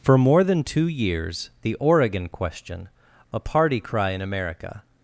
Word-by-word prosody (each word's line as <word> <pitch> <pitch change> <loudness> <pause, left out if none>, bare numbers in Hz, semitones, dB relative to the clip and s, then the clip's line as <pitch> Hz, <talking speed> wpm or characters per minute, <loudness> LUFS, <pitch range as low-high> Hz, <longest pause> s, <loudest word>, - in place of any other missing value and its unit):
For 135 -1 +6
more 140 +8 +6
than 190 -5 +1
two 155 +3 0
years 85 - -4
the 110 0 -3
Oregon 125 - +2
question 85 - -9 0.4
a - - -3
party 155 -7 +1
cry 100 -4 -2
in 95 0 -6
America. 95 +1 -7
115 Hz, 155 wpm, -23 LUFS, 95-155 Hz, 0.4 s, For